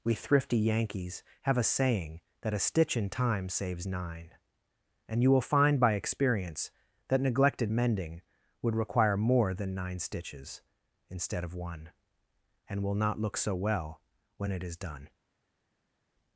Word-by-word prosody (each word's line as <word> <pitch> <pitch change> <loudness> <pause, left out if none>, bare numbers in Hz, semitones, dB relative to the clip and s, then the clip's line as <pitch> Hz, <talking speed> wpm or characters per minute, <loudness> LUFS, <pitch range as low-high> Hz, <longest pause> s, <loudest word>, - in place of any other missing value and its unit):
We 115 0 +2
thrifty 135 +1 +2
Yankees 105 -5 -1 0.2
have 135 -1 +2
a 125 - +3
saying 100 - +2 0.2
that 110 - -3
"a 105 - -1
stitch 160 - +3
in 100 -4 -1
time 110 -5 -1
saves 90 -1 -2
nine"; 85 -3 -7 0.8
and 115 +2 -1
you 130 - +6
will 135 -1 +6
find 145 +2 +4
by 120 -3 +5
experience 100 - 0 0.4
that 135 0 +3
neglected 135 -3 +2
mending 100 -8 -1 0.4
would 115 -2 0
require 110 -2 +2
more 110 -2 +3
than 95 0 -5
nine 90 -1 -5
stitches 75 -5 -7 0.5
instead 90 -1 -3
of 85 0 -9
one, 85 -2 -9 0.8
and 100 0 -4
will 100 0 -1
not 105 +1 0
look 110 +3 -3
so 105 -5 +2
well 90 -5 -3 0.3
when 100 0 -4
it 95 -2 -5
is 85 -2 -7
done. 75 -5 -10
105 Hz, 150 wpm, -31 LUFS, 90-120 Hz, 0.8 s, you